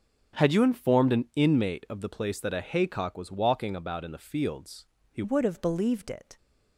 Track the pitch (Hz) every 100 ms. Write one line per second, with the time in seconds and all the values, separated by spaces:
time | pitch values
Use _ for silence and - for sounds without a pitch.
0 | _ _ _ - 151 180 254 233 - 127
1 | 131 120 120 - 151 139 101 85 - 104
2 | 104 - 104 104 104 90 - 170 185 -
3 | 90 90 87 98 113 127 110 92 85 85
4 | 82 78 - 151 123 69 - - _ _
5 | _ - 202 277 240 165 175 170 220 233
6 | - - - - _ _ _